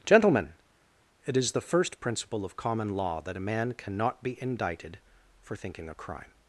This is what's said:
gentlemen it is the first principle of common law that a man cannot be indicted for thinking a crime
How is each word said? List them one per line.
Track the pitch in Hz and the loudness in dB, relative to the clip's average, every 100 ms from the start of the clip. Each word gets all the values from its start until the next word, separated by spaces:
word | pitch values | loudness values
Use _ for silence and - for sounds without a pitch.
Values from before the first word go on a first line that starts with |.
gentlemen | - 214 208 127 76 - _ _ _ _ _ _ - | 8 8 8 4 2 -12 _ _ _ _ _ _ 0
it | 131 | 0
is | 123 | 2
the | 131 | -2
first | - 170 180 - | 2 2 2 -2
principle | 123 113 - 110 98 | -4 -4 -4 -6 -6
of | - | -4
common | 123 113 107 | -2 0 -2
law | 98 95 80 | -2 -2 -4
that | 90 92 | -6 -6
a | |
man | 98 110 120 | -2 -2 -2
cannot | 120 - 98 117 - | -6 -6 -2 -2 -2
be | 120 123 | -8 -6
indicted | 127 117 95 85 78 92 _ _ _ _ | -6 -2 -4 -4 -12 -16 _ _ _ _
for | - | -12
thinking | 113 98 85 80 | -10 -10 -10 -12
a | |
crime | 80 - 73 - _ | -12 -12 -12 -14 _